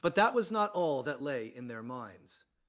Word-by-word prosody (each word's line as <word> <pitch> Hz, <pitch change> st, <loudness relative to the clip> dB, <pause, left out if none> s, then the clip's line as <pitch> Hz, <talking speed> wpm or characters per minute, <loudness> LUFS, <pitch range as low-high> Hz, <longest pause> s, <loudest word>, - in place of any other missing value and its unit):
But 175 Hz, -, +1 dB
that 205 Hz, +4 st, +7 dB
was 230 Hz, -2 st, +2 dB
not 210 Hz, -1 st, +2 dB
all 160 Hz, -8 st, +1 dB
that 145 Hz, +1 st, -5 dB
lay 140 Hz, -6 st, -3 dB
in 125 Hz, +2 st, -13 dB
their 115 Hz, -2 st, -9 dB
minds. 120 Hz, -5 st, -12 dB
140 Hz, 225 wpm, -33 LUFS, 120-200 Hz, -, that